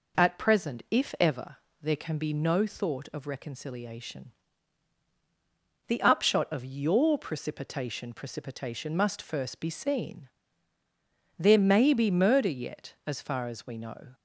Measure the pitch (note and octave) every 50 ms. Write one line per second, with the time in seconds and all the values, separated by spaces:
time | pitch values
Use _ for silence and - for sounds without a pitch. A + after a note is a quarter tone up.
0 | _ _ _ - F3 F3 - - - A3+ A3 G3 - D3+ B2 A#2+ - _ A3 A#3+
1 | C#4 - - - - D#3+ B2+ B2 - - C#3 _ _ _ _ _ D3 D3+ D#3 D3
2 | - - D#3 D3 D#3 D3+ D3+ D3 D3+ E3 E3 F#3 A3 G#3 - - G#3 E3+ C#3 B2+
3 | - - - D3+ C3+ D3 C#3 C3+ - D#3 C3+ - - C#3+ B2 B2 A#2+ A#2 A#2 A#2
4 | - - - B2+ C3+ C3 _ _ _ _ _ _ _ _ _ _ _ _ _ _
5 | _ _ _ _ _ _ _ _ _ _ _ _ _ _ _ _ _ - A#3 -
6 | - G3+ - - - - - F3 D3 - - C3 B2 C3+ C3 C#3 C#3 D#3 F3+ A#3+
7 | D4 D#4+ D4+ - - - D#3+ C#3 - D#3 - - C#3 - - D3 B2+ A#2+ - -
8 | - A#2+ A#2 - - A#2+ - D#3 - C#3 - - - A#2+ A#2 - - D#3 D#3 F3
9 | G3+ G3+ - - - - - C#3+ C3 B2 - _ - E3 - - - C#4 C#4+ B3
10 | D3+ - - - C3+ - _ _ _ _ _ _ _ _ _ _ _ _ _ _
11 | _ _ _ _ _ _ _ - D#3+ G3+ G#3+ G#3+ G3 G3 G3 G#3+ B3+ D4 C#4+ A3
12 | A#3 G#3 F3+ F3 F#3 G#3 B3+ C#4 A#3 F#3 C#3 B2 B2 C3 B2+ - - - - _
13 | _ - C#3+ - - - C#3 B2+ B2 A#2+ A#2 - - - A#2 A2+ A2+ A2+ - -
14 | - B2+ B2+ _